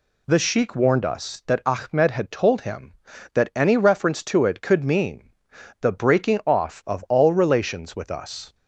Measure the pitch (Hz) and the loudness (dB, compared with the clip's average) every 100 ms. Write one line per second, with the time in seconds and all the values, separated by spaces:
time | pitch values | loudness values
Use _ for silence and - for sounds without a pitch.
0 | _ _ - 160 - 226 240 123 127 131 | _ _ 0 0 2 -2 -2 2 2 2
1 | 82 62 - - - 127 127 123 - 156 | 0 -6 -12 -14 -4 -2 -2 -4 -4 0
2 | 160 120 110 - 196 247 - 110 - _ | 0 0 -10 0 0 2 -6 -12 -16 _
3 | _ - - - 117 123 151 240 202 190 | _ -20 -4 -2 0 0 2 4 4 2
4 | 170 151 - 180 110 87 - 185 139 175 | -2 -4 -2 0 0 -2 -2 0 0 -2
5 | 135 73 _ _ _ - - _ 120 95 | -2 -8 _ _ _ -20 -20 _ -4 0
6 | 120 175 202 214 - 120 80 - - 98 | 2 2 0 -2 0 -2 -2 -10 -8 -8
7 | - 127 156 175 175 127 107 87 82 - | -2 2 4 4 2 2 -2 -10 -12 -12
8 | 85 82 - - - _ | -10 -10 -12 -16 -18 _